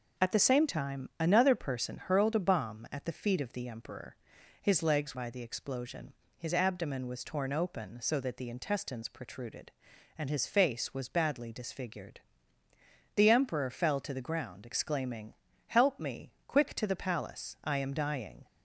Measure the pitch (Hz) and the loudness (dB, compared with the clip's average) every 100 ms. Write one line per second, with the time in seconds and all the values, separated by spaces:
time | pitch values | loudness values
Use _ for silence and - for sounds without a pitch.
0 | _ _ 185 208 - 269 311 160 139 139 | _ _ 2 4 6 4 4 0 -2 -4
1 | 131 _ 165 208 269 233 - 123 - - | -8 _ 6 8 8 4 0 -2 -4 -8
2 | - 190 214 214 175 175 113 107 117 139 | 2 4 4 2 2 2 0 -8 -8 -6
3 | - - 208 180 131 123 123 113 - 101 | -6 -2 0 0 -2 -6 -8 -8 -10 -10
4 | - - _ - - _ - 190 160 147 | -12 -16 _ -20 -20 _ 0 2 4 2
5 | 147 131 120 123 117 - - 127 123 135 | 0 -6 -6 -6 -8 -8 -4 -4 -4 -10
6 | 123 - _ _ 165 160 190 180 151 135 | -12 -18 _ _ -2 2 2 0 -2 -2
7 | 127 127 - 151 135 147 180 - 98 120 | -4 -6 -4 -2 0 0 -2 -4 -8 -6
8 | - 151 127 - 123 120 - 208 - 117 | -2 0 -2 -4 -6 -6 -4 -4 -2 -6
9 | 113 - 123 - 120 - - _ - - | -8 -10 -12 -8 -8 -8 -16 _ -20 -20
10 | - - 139 147 - 202 170 117 - 135 | -18 -6 -2 -2 0 2 2 0 -6 -6
11 | 127 170 156 143 117 113 117 - 120 110 | -2 0 0 -2 -8 -8 -10 -8 -8 -8
12 | 98 - _ _ _ _ _ _ _ _ | -12 -16 _ _ _ _ _ _ _ _
13 | _ - 214 240 262 156 131 - 165 139 | _ 4 6 6 4 0 -2 0 2 2
14 | - 131 123 165 113 98 117 - - 143 | -2 -6 -2 -4 -4 -10 -8 -6 -2 -2
15 | 131 117 107 - _ _ _ 226 277 - | -2 -4 -10 -16 _ _ _ 4 4 2
16 | 156 117 - _ - 277 - - 196 190 | -6 -6 -14 _ 2 2 2 -2 -2 -2
17 | 185 165 117 - - - - 139 135 139 | 0 -2 -4 -10 -14 -8 -2 -2 0 -2
18 | 147 143 92 58 - _ | -2 -2 -6 -12 -20 _